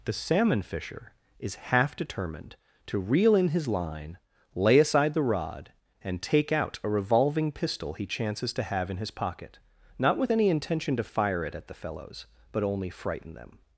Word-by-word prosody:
The 110 - -2
salmon 185 - +2
fisher 85 - -10 0.2
is - - -9
half 125 +3 +4
determined 90 - -7 0.3
to - - -3
reel 150 - +5
in 185 -2 +4
his 165 -3 -1
line, 80 -5 -4 0.4
lay 110 +9 +7
aside 150 0 +4
the 160 - +1
rod, 105 - -3 0.3
and 90 -1 -6
take 150 +7 +2
out 155 -1 0
a - - -2
revolving 130 +10 +2
pistol 160 +3 -4
he 100 - -7
chances 110 +4 -3
to 130 - -2
have 95 -2 -3
in 95 - -5
his 105 +1 -6
pocket - - -7 0.4
not 135 +2 +4
with 255 -4 +1
any 220 -3 +5
intention 160 -2 0
to 115 - -1
fire 100 -7 -1
it - - -7
at - - -13
the - - -13
fellows, - - -11 0.3
but 110 - -1
only 100 -2 -2
frighten 80 -2 -8
them. - - -18
115 Hz, 185 wpm, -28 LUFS, 95-155 Hz, 0.4 s, lay